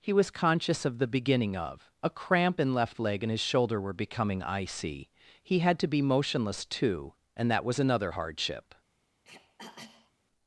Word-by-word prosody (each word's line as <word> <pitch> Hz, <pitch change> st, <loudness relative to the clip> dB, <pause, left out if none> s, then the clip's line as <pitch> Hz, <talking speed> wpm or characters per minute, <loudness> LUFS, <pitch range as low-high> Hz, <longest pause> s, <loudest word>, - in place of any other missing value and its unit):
He 205 Hz, -, -1 dB
was 200 Hz, -1 st, +5 dB
conscious 165 Hz, -2 st, +2 dB
of 140 Hz, -6 st, -1 dB
the 135 Hz, -, +1 dB
beginning 125 Hz, -5 st, +1 dB
of 95 Hz, -, -8 dB
a -, -, +1 dB
cramp 180 Hz, -2 st, +2 dB
in 130 Hz, -4 st, +2 dB
left 115 Hz, -2 st, -1 dB
leg 105 Hz, -2 st, -1 dB
and 115 Hz, -, -2 dB
his 110 Hz, 0 st, -1 dB
shoulder 120 Hz, -6 st, +2 dB
were 100 Hz, 0 st, -5 dB
becoming 105 Hz, 0 st, -3 dB
icy. 85 Hz, -7 st, -6 dB, 0.3 s
He 185 Hz, -1 st, +2 dB
had 175 Hz, -1 st, +4 dB
to -, -, +2 dB
be 150 Hz, -1 st, +1 dB
motionless, 130 Hz, -7 st, +1 dB
too, 70 Hz, -2 st, -2 dB, 0.2 s
and 115 Hz, +1 st, 0 dB
that 110 Hz, -, +1 dB
was 125 Hz, +3 st, -1 dB
another 125 Hz, -6 st, +2 dB
hardship. -, -, -5 dB
120 Hz, 165 wpm, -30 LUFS, 105-145 Hz, 0.3 s, was